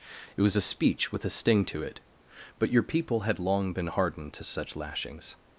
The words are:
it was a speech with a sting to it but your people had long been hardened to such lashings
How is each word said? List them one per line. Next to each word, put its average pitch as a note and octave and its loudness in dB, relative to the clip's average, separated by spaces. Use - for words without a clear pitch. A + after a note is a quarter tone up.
it - 2
was G2+ 6
a G#2 6
speech - 2
with G#2 -4
a G2 0
sting G#2 4
to D#2 -4
it - -8
but B2 2
your B2 6
people C#3 -2
had G#2 0
long F#2+ 0
been F2 -2
hardened E2 -2
to - -10
such - -6
lashings D2+ -8